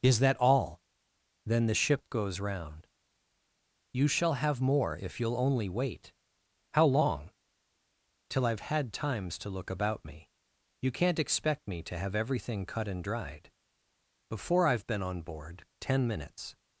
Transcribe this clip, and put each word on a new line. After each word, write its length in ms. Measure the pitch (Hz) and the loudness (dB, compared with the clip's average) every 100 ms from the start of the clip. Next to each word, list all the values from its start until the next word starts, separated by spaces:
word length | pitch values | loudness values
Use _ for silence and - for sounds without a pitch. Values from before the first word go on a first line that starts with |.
Is 180 | 131 113 | 6 6
that 180 | 135 135 | 4 4
all? 440 | 127 135 82 80 _ _ _ _ _ _ | 4 4 2 -8 _ _ _ _ _ _
Then 220 | - 117 117 | 0 2 4
the 60 | |
ship 360 | 107 - 139 _ | 2 2 0 _
goes 300 | 117 101 90 | -2 -2 -2
round."" 480 | 101 95 80 78 - _ _ _ _ _ _ _ _ _ _ | -4 -4 -8 -12 -20 _ _ _ _ _ _ _ _ _ _
You 160 | 123 147 | 0 2
shall 260 | - 170 | 2 0
have 280 | 135 151 131 | 2 0 2
more 360 | 131 143 92 78 | 2 4 2 -2
if 220 | 98 - | -6 -2
you'll 180 | 117 120 | -2 2
only 320 | 131 131 101 | 2 2 0
wait." 440 | 95 135 80 - _ _ _ _ _ _ | -2 -4 -6 -16 _ _ _ _ _ _
"How 120 | - | 4
long?"" 460 | 160 135 143 76 78 _ _ _ _ _ _ _ _ _ _ | 6 6 2 -2 -8 _ _ _ _ _ _ _ _ _ _
Till 160 | 135 | 0
I've 160 | 123 110 | 0 -2
had 320 | - 151 123 | -2 -2 -2
times 440 | - 147 120 92 - | -4 -2 -2 -4 -6
to 100 | 101 | -6
look 200 | 95 - | -6 -6
about 360 | 92 104 110 | -2 0 -2
me. 240 | 78 76 - _ _ _ _ _ | -8 -16 -18 _ _ _ _ _
You 100 | 131 | -4
can't 280 | - 180 165 | 2 2 2
expect 480 | 143 - 156 151 - | 0 0 0 -2 -4
me 160 | 87 | -6
to 140 | - 85 | -6 -4
have 180 | 95 | -2
everything 500 | 107 113 135 - 104 | -2 0 -2 -2 -4
cut 220 | 92 - 104 | -4 -4 -4
and 160 | 92 | -4
dried 480 | 90 113 71 - - _ _ _ _ _ _ _ _ | -4 -4 -6 -12 -20 _ _ _ _ _ _ _ _
before 360 | 113 - 180 | -10 0 2
I've 220 | 165 120 - | 2 0 -2
been 160 | 104 | -4
on 180 | 92 90 | -2 -4
board 440 | 82 80 78 87 - _ | -6 -10 -10 -14 -20 _
ten 260 | - 135 120 | -2 0 0
minutes. 480 | 107 - - - - _ _ | -2 -6 -12 -16 -16 _ _